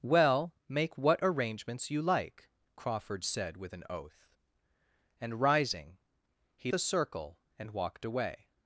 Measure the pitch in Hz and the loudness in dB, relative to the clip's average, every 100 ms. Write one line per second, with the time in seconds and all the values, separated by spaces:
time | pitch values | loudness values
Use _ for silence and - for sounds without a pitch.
0 | 117 170 151 131 170 _ _ 139 160 - | 6 6 8 6 0 _ _ -2 -2 2
1 | 139 165 190 151 117 107 - 123 - 147 | 4 4 2 2 -2 -4 -8 -8 -4 -2
2 | 165 170 85 - _ _ _ - 123 110 | 2 2 0 -12 _ _ _ -8 -4 -4
3 | - 101 - - 92 92 92 90 - 87 | -4 -6 -4 -4 -6 -6 -10 -10 -10 -10
4 | 73 _ _ _ _ _ _ _ _ _ | -10 _ _ _ _ _ _ _ _ _
5 | _ _ 117 113 135 151 139 87 76 92 | _ _ -8 0 2 4 2 -4 -10 -20
6 | _ _ _ _ _ _ 127 180 - 185 | _ _ _ _ _ _ -2 -2 0 0
7 | 151 85 76 - _ - 107 104 87 - | -2 -4 -10 -14 _ -12 -8 -4 -4 -4
8 | 113 120 104 - _ _ | -6 -2 -4 -6 _ _